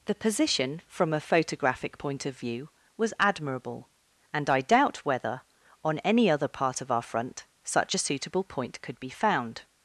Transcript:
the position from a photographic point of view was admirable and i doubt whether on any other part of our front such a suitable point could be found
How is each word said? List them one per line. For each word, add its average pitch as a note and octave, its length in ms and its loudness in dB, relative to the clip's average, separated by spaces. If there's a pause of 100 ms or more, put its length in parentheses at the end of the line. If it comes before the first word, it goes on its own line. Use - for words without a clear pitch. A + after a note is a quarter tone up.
the G3+ 100 -2
position G#3 720 0
from D#3+ 260 0
a D3+ 60 2
photographic D3+ 800 0
point C#3 280 -6
of C3+ 120 -6
view B2 320 -6 (260)
was A3 240 0
admirable C3+ 680 -2 (440)
and D3 160 0
i C3+ 120 4
doubt A#3+ 460 4
whether B2+ 360 -2 (420)
on D#3 200 0
any A3 260 4
other C#3+ 180 2
part C3 340 -2
of B2+ 80 -10
our A#2 120 2
front - 440 -6 (180)
such - 320 0
a F#3+ 40 0
suitable D#3+ 460 -2
point - 380 -6
could - 180 -10
be C3 100 -10
found C3 520 0 (220)